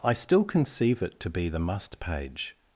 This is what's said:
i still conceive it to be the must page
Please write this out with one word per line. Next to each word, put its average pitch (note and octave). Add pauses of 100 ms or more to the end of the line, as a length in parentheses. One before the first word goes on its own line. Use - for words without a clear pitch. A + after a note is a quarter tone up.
i A#2+
still F#3
conceive C3
it -
to -
be F2
the E2
must F2+
page C#2+ (200)